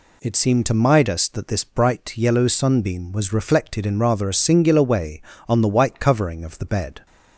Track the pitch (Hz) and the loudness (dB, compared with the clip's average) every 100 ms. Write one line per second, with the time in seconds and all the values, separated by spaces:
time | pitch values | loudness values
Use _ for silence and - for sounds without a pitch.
0 | _ _ 120 - 131 123 110 110 120 156 | _ _ -8 -2 0 0 0 2 4 4
1 | 113 87 - 113 - 104 - - 123 120 | 4 -2 -4 -6 -6 -6 -4 0 0 0
2 | - - 117 120 123 - 135 131 95 90 | -10 -2 0 2 2 0 0 2 0 -6
3 | 87 101 98 107 - 156 - - 101 101 | -6 -6 -2 -4 0 0 0 -6 -4 0
4 | 117 107 98 95 - 170 165 156 131 110 | 0 0 -2 -2 2 4 4 4 2 0
5 | 80 78 - - - 117 110 107 135 _ | -2 -12 -20 -20 -2 0 2 2 0 _
6 | 139 117 92 82 82 - - 101 71 - | 0 0 -2 -6 -12 -10 -6 -4 -6 -14
7 | _ _ _ | _ _ _